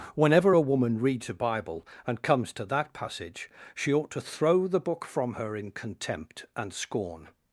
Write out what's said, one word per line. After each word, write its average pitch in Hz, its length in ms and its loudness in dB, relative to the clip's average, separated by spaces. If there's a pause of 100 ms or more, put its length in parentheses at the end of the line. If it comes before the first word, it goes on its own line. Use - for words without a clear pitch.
(140)
Whenever 170 400 6
a 170 80 8
woman 127 400 2
reads 131 280 0
a 104 60 -8
Bible 110 500 -4 (220)
and 117 160 -4
comes 127 300 2
to 110 120 -8
that 135 280 -4
passage, - 580 -12 (240)
she - 180 -2
ought 151 180 0
to 135 100 -6
throw 180 480 2
the 180 120 0
book 165 240 -4
from 123 280 -2
her 107 240 -6
in 101 160 -8
contempt - 720 -10 (100)
and 104 180 -8
scorn. 85 560 -8 (240)